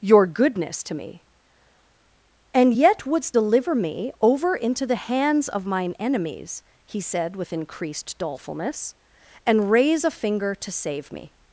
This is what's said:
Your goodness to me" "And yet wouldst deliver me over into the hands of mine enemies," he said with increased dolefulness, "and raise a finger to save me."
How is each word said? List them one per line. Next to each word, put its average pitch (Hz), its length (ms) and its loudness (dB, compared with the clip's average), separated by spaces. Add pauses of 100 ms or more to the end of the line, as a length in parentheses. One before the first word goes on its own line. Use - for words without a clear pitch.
Your 202 240 8
goodness 185 580 0
to 170 120 -8
me" 156 300 -10 (1300)
"And 247 180 6
yet 294 360 4
wouldst 277 280 -2
deliver 240 420 2
me 196 460 -2
over 277 360 4
into 254 300 -2
the 240 100 0
hands 277 520 0
of 196 180 -6
mine 185 340 -2
enemies," 175 640 -4 (220)
he - 160 -8
said 175 360 -4
with 185 160 -6
increased 160 640 -8
dolefulness, 156 800 -8 (500)
"and 214 240 2
raise 277 340 2
a - 60 2
finger 202 460 -4
to - 160 -12
save 143 400 -8
me." - 200 -14 (200)